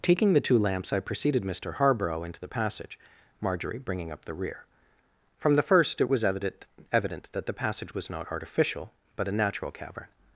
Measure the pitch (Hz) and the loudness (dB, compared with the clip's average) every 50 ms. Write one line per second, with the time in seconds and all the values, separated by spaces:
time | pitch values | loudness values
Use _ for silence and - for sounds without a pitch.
0 | - - 175 - 214 202 185 143 - - 127 113 104 98 95 92 92 - 107 98 | 4 4 4 4 4 4 4 4 4 4 4 4 4 2 0 -2 -2 -2 -2 -2
1 | - - 104 - - 147 135 123 95 95 90 - - 87 92 - 139 139 131 107 | -2 -2 -6 -2 0 0 0 0 -2 -2 -4 -4 -6 -8 0 2 4 4 4 2
2 | 98 85 80 82 85 85 85 - - - - 123 110 107 - - - - - _ | 0 -2 -2 -4 -6 -8 -10 -12 -14 -8 -4 -2 -2 -2 -4 -6 -10 -14 -16 _
3 | - - - _ _ _ _ _ 110 98 92 87 87 80 - - - - 92 90 | -20 -20 -20 _ _ _ _ _ -2 -2 -2 -2 -4 -6 -8 -6 -6 -4 -4 -4
4 | 85 82 78 - - - 80 85 95 80 - - - _ _ _ _ _ _ _ | -4 -8 -10 -10 -10 -10 -6 -6 -6 -6 -6 -10 -18 _ _ _ _ _ _ _
5 | _ _ _ _ _ _ _ _ - 151 147 143 - - 196 175 151 - - - | _ _ _ _ _ _ _ _ 2 4 4 4 4 6 6 6 6 4 2 0
6 | 131 131 139 117 107 98 95 98 98 95 - _ - _ _ - - _ - 117 | 2 2 2 2 2 2 0 0 -4 -6 -6 _ -20 _ _ -20 -8 _ 0 0
7 | 98 92 90 78 - - - 98 - - 104 - 117 110 107 - - 90 - 101 | 0 0 -6 -8 -12 -6 -8 -4 -4 -4 -4 -4 -4 -4 -4 -4 -8 -8 -6 -8
8 | - - 90 82 82 - 85 82 - - - - 156 - - 73 82 107 _ _ | -6 -6 -6 -8 -6 -6 -6 -8 -8 -4 0 2 2 2 0 -6 -10 -12 _ _
9 | _ _ _ - 98 95 98 107 107 101 98 - - 73 - - - 78 - - | _ _ _ -4 -4 -2 0 0 0 0 -2 -4 -8 -8 -8 -10 -14 -12 -12 -14
10 | - - _ _ _ _ _ | -16 -16 _ _ _ _ _